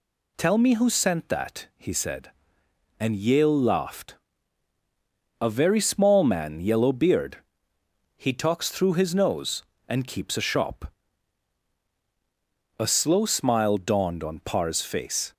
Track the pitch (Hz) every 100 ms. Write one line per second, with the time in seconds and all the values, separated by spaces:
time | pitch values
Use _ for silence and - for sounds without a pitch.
0 | _ _ _ - 170 214 247 220 240 -
1 | 196 170 - 71 64 - - _ - 90
2 | 87 67 - _ _ _ _ _ _ _
3 | 110 104 107 139 151 147 117 87 67 -
4 | - - _ _ _ _ _ _ _ _
5 | _ _ _ _ 117 110 165 220 - -
6 | 202 202 147 87 78 80 95 113 123 127
7 | 175 117 71 - _ _ _ _ _ _
8 | _ _ 135 127 160 170 - - 190 170
9 | 185 185 185 80 69 - _ _ - 123
10 | 131 - - - - 139 - - - _
11 | _ _ _ _ _ _ _ _ _ _
12 | _ _ _ _ _ _ _ - 110 -
13 | 147 185 214 - 131 113 107 104 90 104
14 | 92 85 78 78 - 101 82 80 - -
15 | 62 - -